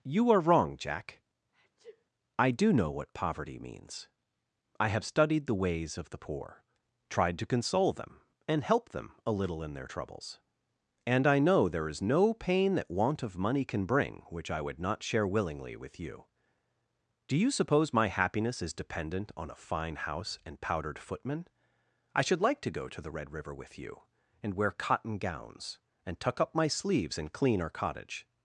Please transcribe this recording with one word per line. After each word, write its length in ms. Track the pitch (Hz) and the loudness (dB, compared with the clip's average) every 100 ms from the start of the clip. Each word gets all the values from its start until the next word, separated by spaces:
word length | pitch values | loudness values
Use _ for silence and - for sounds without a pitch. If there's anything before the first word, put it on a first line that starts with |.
'You 280 | 127 170 240 | 0 2 6
are 80 | 208 | 6
wrong, 380 | 160 165 82 71 | 8 6 6 -2
Jack. 440 | 73 78 - - _ _ _ _ _ _ - - _ _ _ - | -4 -4 -6 -20 _ _ _ _ _ _ -20 -20 _ _ _ 2
I 140 | 127 | 2
do 220 | 120 214 | 4 4
know 180 | 151 80 | 4 2
what 220 | 71 69 | -2 -8
poverty 440 | - 87 76 71 64 | -4 -4 -4 -8 -10
means. 520 | 62 50 - - - _ _ _ _ _ _ _ | -12 -16 -16 -16 -16 _ _ _ _ _ _ _
I 120 | 107 | 2
have 160 | 104 - | 2 0
studied 400 | - 151 156 139 | 4 4 4 2
the 80 | |
ways 440 | 101 92 82 80 - | 2 2 0 -4 -8
of 120 | 82 | -10
the 80 | - | -12
poor, 460 | - 71 50 - _ _ _ _ _ | -8 -8 -8 -16 _ _ _ _ _
tried 300 | - 87 85 | 2 2 2
to 80 | 104 | -2
console 480 | 123 - 185 185 | -2 2 2 2
them, 260 | 82 - - _ _ - | 0 -12 -16 _ _ -2
and 160 | 156 | -2
help 280 | - 226 - | 2 2 2
them 240 | 76 55 - - | -10 -10 -6 -2
a 60 | |
little 320 | 101 95 80 | 0 0 -2
in 100 | 78 | -6
their 140 | 69 | -8
troubles; 540 | 64 - 65 - - - _ _ _ _ _ _ | -8 -8 -8 -12 -16 -18 _ _ _ _ _ _
and 220 | - 127 143 | 0 4 6
I 100 | 143 | 6
know 320 | 151 190 95 | 6 6 4
there 180 | 82 78 | 2 -4
is 140 | 73 | -2
no 320 | 98 151 214 | 0 4 2
pain 400 | 220 - 185 196 | 0 0 2 2
that 160 | 170 - | 2 -2
want 320 | 90 113 156 | 0 0 0
of 160 | 117 90 | -6 -2
money 280 | 98 139 | 0 0
can 200 | 127 107 | 0 -2
bring 380 | 92 135 76 50 - | 2 0 0 -6 -12
which 200 | 85 80 | -10 -6
I 140 | 80 | -4
would 160 | 71 67 | -4 -4
not 240 | 90 - | -4 -4
share 240 | - 113 101 | 0 0 2
willingly 500 | 104 90 73 123 113 | 0 -2 -4 -10 -12
with 220 | 131 - | -16 -12
you. 260 | 82 - - _ _ _ _ _ _ _ _ _ - | -12 -12 -20 _ _ _ _ _ _ _ _ _ -2
Do 100 | 143 | 2
you 140 | 247 | 2
suppose 420 | - 156 151 156 | 2 4 4 6
my 140 | 117 107 | 4 2
happiness 560 | - 92 107 113 - | 2 0 2 -2 -4
is 100 | 85 | -6
dependent 580 | - 80 - 78 92 82 - | -6 -8 -6 -4 -4 -6 -10
on 140 | 78 | -12
a 140 | - | -12
fine 300 | - 82 80 | -6 -4 -4
house 440 | 76 78 76 92 - | -6 -6 -6 -6 -10
and 160 | - 71 | -14 -10
powdered 380 | - 82 76 73 | -4 -2 -2 -10
footmen? 500 | - 92 123 151 175 _ _ _ _ _ _ | -10 -8 -6 -8 -10 _ _ _ _ _ _
I 80 | 139 | -2
should 180 | 139 175 | 0 2
like 200 | 220 294 | 2 0
to 100 | - | -6
go 180 | 80 65 | -6 -8
to 120 | - | -10
the 100 | 76 | -10
Red 240 | 78 71 | -10 -8
River 200 | 78 73 | -10 -10
with 240 | 69 65 - | -12 -14 -14
you, 260 | 67 - _ _ _ _ | -14 -14 _ _ _ _
and 120 | 107 | -6
wear 180 | 92 104 | 0 -2
cotton 460 | - - 127 113 104 | -2 -2 -2 -2 -6
gowns, 600 | 98 76 55 - - - _ _ | -4 -6 -12 -14 -16 -16 _ _
and 120 | - 85 | -10 -4
tuck 220 | - - | -4 0
up 160 | 165 | -2
my 140 | 160 156 | 0 0
sleeves 480 | - 196 165 78 - | -2 0 0 0 -6
and 160 | 76 | -8
clean 260 | - 139 101 | 0 2 2
our 120 | 80 | 0
cottage.' 540 | - 95 - - - _ _ | -4 -4 -4 -12 -16 _ _